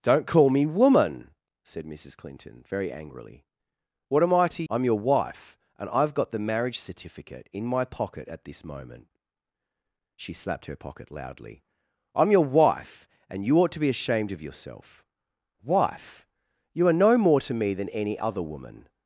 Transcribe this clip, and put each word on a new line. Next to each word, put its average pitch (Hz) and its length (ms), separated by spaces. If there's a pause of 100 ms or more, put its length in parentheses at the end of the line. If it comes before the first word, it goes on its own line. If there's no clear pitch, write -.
'Don't 135 240
call 151 220
me 139 160
woman!' 156 640 (320)
said 82 220
Missus 76 300
Clinton, 67 520
very 95 240
angrily. 64 540 (640)
'What 147 160
am 180 100
I 180 160
to? - 200
I'm 120 140
your 113 160
wife, 110 580 (200)
and 101 120
I've 143 240
got - 180
the 107 160
marriage 117 300
certificate - 760
in 104 140
my 127 200
pocket - 420
at 80 160
this - 180
moment.' 65 460 (1080)
She - 160
slapped - 320
her 69 100
pocket - 340
loudly. 65 540 (500)
'I'm 175 160
your 190 140
wife, 135 640 (220)
and 98 160
you 143 120
ought 175 140
to 156 80
be 151 80
ashamed 110 460
of 78 80
yourself.' - 640 (580)
'Wife! - 640 (460)
You 175 140
are 165 60
no 214 240
more 165 240
to - 120
me 104 200
than 95 160
any 104 300
other 101 220
woman!' 64 480 (160)